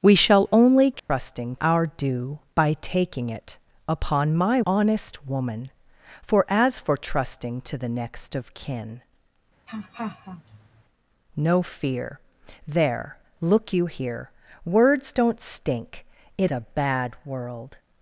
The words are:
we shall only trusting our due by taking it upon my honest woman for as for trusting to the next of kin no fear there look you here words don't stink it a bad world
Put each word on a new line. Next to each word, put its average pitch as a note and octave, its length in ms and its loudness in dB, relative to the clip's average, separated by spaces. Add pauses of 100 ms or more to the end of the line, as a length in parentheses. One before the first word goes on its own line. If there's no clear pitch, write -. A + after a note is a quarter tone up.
we G3+ 140 10
shall G3 360 6
only C4 400 6
trusting B2+ 680 -6
our E3 260 2
due C3+ 520 -4 (160)
by D#3 260 2
taking F3 480 -2
it - 280 -12 (320)
upon D3+ 460 0
my G#3+ 320 2
honest G#3 640 -2
woman B2+ 420 -6 (540)
for G3+ 240 4
as A#3+ 300 2
for C#3+ 180 0
trusting B2 640 -4
to - 140 -8
the A#2+ 120 -6
next A#2+ 460 -8
of - 180 -8
kin A#2 500 -10 (2250)
no E3 240 2
fear C3 600 -6 (460)
there D3 520 -2 (200)
look G3 320 0
you F3 140 2
here B2 460 -8 (340)
words A#3+ 480 2
don't A#3 300 0
stink - 640 -6 (320)
it F#3 120 2
a B2 140 -4 (100)
bad C3 380 -2 (140)
world B2 500 -10 (260)